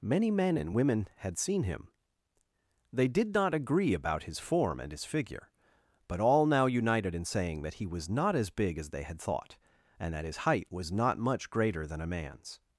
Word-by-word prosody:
Many 220 +4 +2
men 185 -5 +3
and 90 - -4
women 115 -5 +3
had 95 -4 -7
seen 190 0 +1
him. 90 - -6 1.0
They 130 +1 +3
did 210 - +1
not 195 -5 +3
agree 155 +5 +2
about - - -2
his - - -7
form 60 - +1
and 70 +4 -9
his 75 - -7
figure, - - -5 0.6
but - - -5
all 150 +1 +7
now 135 -3 +6
united 115 -6 +2
in 85 0 -5
saying 85 -6 -2
that 75 +1 -7
he 105 - -6
was 85 -3 -6
not 195 - +2
as 110 -6 +1
big 90 -3 -1
as 75 -2 -8
they 70 -1 -7
had 85 -1 -11
thought, - - -5 0.4
and 85 0 -5
that 75 +1 -6
his 80 - -7
height - - +2
was 90 -1 -7
not 115 +5 +2
much 125 +2 -1
greater 110 -9 0
than 80 0 -8
a 80 - -5
man's. 75 -7 -8
105 Hz, 205 wpm, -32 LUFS, 80-135 Hz, 1.0 s, all